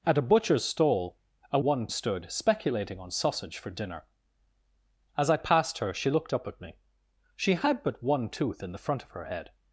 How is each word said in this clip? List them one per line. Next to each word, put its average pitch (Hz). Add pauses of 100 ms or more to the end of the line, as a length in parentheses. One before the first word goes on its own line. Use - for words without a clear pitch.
At 151
a 147
butcher's 147
stall 110 (340)
a 139
one 131
stood 92
speculating 101
on 90
sausage -
for 104
dinner. 90 (1120)
As 147
I 156
passed -
her 98
she -
looked 156
up -
at -
me. 85 (580)
She 190
had 262
but 127
one 123
tooth -
in 90
the 98
front 139
of -
her 87
head. 82 (220)